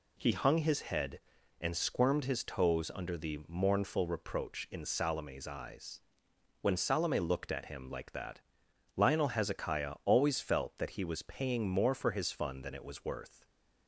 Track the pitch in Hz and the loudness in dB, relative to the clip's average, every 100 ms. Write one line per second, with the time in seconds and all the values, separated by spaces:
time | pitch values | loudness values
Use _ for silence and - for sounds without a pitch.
0 | _ _ 127 101 131 160 156 147 - 82 | _ _ 2 4 4 4 2 0 0 -2
1 | 69 71 _ _ _ _ 85 85 - - | -2 -8 _ _ _ _ -4 -2 -4 2
2 | 127 147 131 127 - - 90 82 80 - | 2 4 0 -2 -4 2 4 4 0 -6
3 | 87 87 78 73 76 87 98 98 98 101 | -6 -4 -4 -6 -6 0 2 2 0 0
4 | 85 82 - 82 67 - - 87 76 - | 0 -2 -2 -4 -4 -8 -10 -8 -6 -2
5 | 85 80 73 67 71 71 58 55 - - | 0 0 -4 -10 -10 -8 -10 -12 -16 -16
6 | _ _ _ _ _ _ 104 92 - 139 | _ _ _ _ _ _ 0 0 2 2
7 | 170 123 85 87 - 69 - 69 65 64 | 2 0 2 0 0 -6 -6 -10 -8 -8
8 | - - 55 - _ _ _ _ _ - | -8 -8 -8 -10 _ _ _ _ _ 4
9 | 107 160 143 113 101 98 - 78 71 - | 4 6 2 2 0 -2 -2 -2 -2 -4
10 | - 117 147 131 - 82 65 - 82 - | 4 6 6 0 0 0 0 -4 -6 -4
11 | 87 80 - - 131 123 104 95 113 131 | -4 -4 -8 -6 -2 0 2 2 2 2
12 | 123 95 87 - 71 67 67 69 - 71 | 0 0 -4 -2 -4 -4 -8 -8 -10 -8
13 | 78 62 - - _ _ _ _ | -6 -6 -10 -20 _ _ _ _